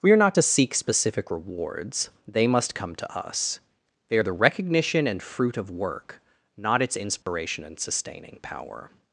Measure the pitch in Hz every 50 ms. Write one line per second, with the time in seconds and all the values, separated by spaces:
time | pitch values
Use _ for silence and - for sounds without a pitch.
0 | - 196 214 214 208 196 - 175 156 - - - 135 - - - - - 110 -
1 | - 110 - - 95 - 87 82 87 98 90 87 85 73 - - 87 120 131 -
2 | - - _ _ _ - 107 110 113 120 127 120 - - - - 98 87 85 -
3 | - - - 90 - - - - - - - - _ _ _ _ _ _ _ _
4 | _ _ 113 110 104 98 90 87 110 139 - - 190 175 165 165 160 - - 165
5 | 147 123 101 90 - - - - 127 120 - 117 98 98 87 87 95 90 71 -
6 | _ - - - _ _ _ _ _ _ _ - 101 107 117 123 131 123 - -
7 | 101 104 - - _ 92 87 82 82 80 - - 76 78 80 - - - - -
8 | - - - - - - - - - - - 65 - - - 57 - - _ _
9 | _ _